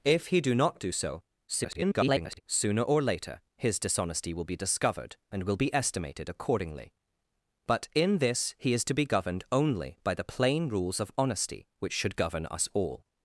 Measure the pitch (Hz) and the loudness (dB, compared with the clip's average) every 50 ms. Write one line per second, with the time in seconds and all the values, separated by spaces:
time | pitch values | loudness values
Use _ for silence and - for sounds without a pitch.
0 | _ 143 156 170 - - 185 175 139 131 120 120 143 170 - - - 92 85 - | _ 4 4 4 2 2 0 2 2 4 4 4 4 2 2 -2 -6 -6 -4 -4
1 | - 78 67 87 _ _ _ _ _ _ - - 123 - - - 175 196 202 - | -4 -6 -6 -8 _ _ _ _ _ _ -6 -4 -4 -6 -4 -2 -2 0 2 2
2 | 104 135 135 - 82 - - - _ - - - - 104 101 110 120 - 147 151 | 2 4 2 0 -2 -6 -12 -16 _ -4 -2 0 2 2 2 2 2 2 2 2
3 | 143 120 92 78 - - 64 - _ _ _ _ - 117 101 - - 98 - - | 4 2 0 -2 -4 -10 -12 -14 _ _ _ _ 0 0 0 0 -2 0 0 0
4 | 92 85 82 - - 85 82 85 85 80 90 82 98 95 - - - 120 104 73 | 0 -2 -4 -4 -4 -4 -6 -4 -4 -6 -6 -4 -2 -2 0 2 0 0 0 -2
5 | 60 - - _ _ _ - 98 90 98 101 92 135 143 - 139 123 - - 95 | -10 -12 -16 _ _ _ -6 -4 0 0 2 2 2 2 2 2 0 0 -2 -4
6 | 85 71 73 - 76 87 87 - - - 127 104 92 80 76 69 60 - _ _ | -6 -6 -8 -8 -10 -10 -8 -6 0 2 2 2 2 -4 -6 -10 -12 -16 _ _
7 | _ _ _ _ _ _ _ _ _ _ _ _ _ - 117 117 - - _ 151 | _ _ _ _ _ _ _ _ _ _ _ _ _ 0 0 0 0 0 _ 2
8 | 165 190 208 175 139 120 123 - - - - _ - 127 120 117 - - - 135 | 4 4 4 4 4 2 2 0 -2 -4 -6 _ 0 2 2 2 2 0 0 0
9 | 147 - 113 98 - 90 90 92 - _ 127 135 151 156 123 90 69 65 - _ | 2 2 2 0 0 0 -4 -4 -4 _ 2 2 4 2 2 0 -2 -8 -10 _
10 | _ 98 92 - 92 - - - 127 127 143 160 170 143 107 95 90 90 95 - | _ -2 -2 -2 -4 -8 -2 2 2 2 2 2 0 0 0 0 0 0 -2 -4
11 | 135 - _ - 135 131 107 - - - - - - _ _ _ - 90 - - | -6 -4 _ 0 0 0 0 -2 -4 -6 -6 -14 -16 _ _ _ -6 -4 -4 -2
12 | - 101 - - 87 82 87 80 80 - - 85 - - _ 104 95 76 62 - | -4 -2 0 0 -2 0 0 -4 -6 -6 -4 -4 -4 -2 _ 0 0 0 -4 -8
13 | _ _ _ _ | _ _ _ _